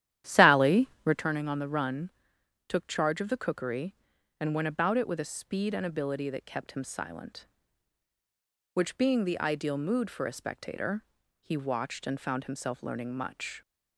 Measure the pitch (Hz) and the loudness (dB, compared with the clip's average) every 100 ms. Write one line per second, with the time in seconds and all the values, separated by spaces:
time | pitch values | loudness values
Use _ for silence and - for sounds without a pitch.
0 | _ _ - - 170 139 135 196 262 _ | _ _ 2 10 10 10 6 4 2 _
1 | - 151 160 151 147 147 143 151 131 131 | 0 0 0 -2 -2 -4 -2 -2 -2 -4
2 | 180 _ _ _ _ _ _ 180 - - | -8 _ _ _ _ _ _ -4 -2 0
3 | 156 160 202 254 - - 127 120 175 _ | 0 0 -4 -2 -4 -4 -4 -4 -6 _
4 | _ _ _ _ 156 151 160 156 175 233 | _ _ _ _ -2 0 -2 2 2 2
5 | - 160 156 - - 196 208 202 185 156 | 0 -4 -6 -10 -6 -4 -2 -2 -4 -2
6 | 139 139 139 131 - 139 - 139 131 - | -2 -2 -4 -6 -6 -8 -6 -10 -8 -8
7 | - 85 82 - - _ _ _ _ _ | -8 -10 -14 -18 -20 _ _ _ _ _
8 | _ _ _ _ _ _ _ - 180 - | _ _ _ _ _ _ _ -2 -2 0
9 | 262 247 185 170 151 151 147 143 151 247 | 2 2 0 -2 -2 -2 -2 -2 0 -2
10 | 214 - 131 - - - - - 110 214 | -2 -4 -6 -6 -10 -10 -10 -6 -4 -4
11 | _ _ _ _ _ 156 135 120 131 - | _ _ _ _ _ -4 -2 -2 -4 -6
12 | - 139 - 131 - 131 131 123 127 120 | -6 -4 -4 -4 -6 -6 -6 -6 -6 -6
13 | 120 127 127 - - - _ _ _ | -6 -6 -8 -8 -12 -12 _ _ _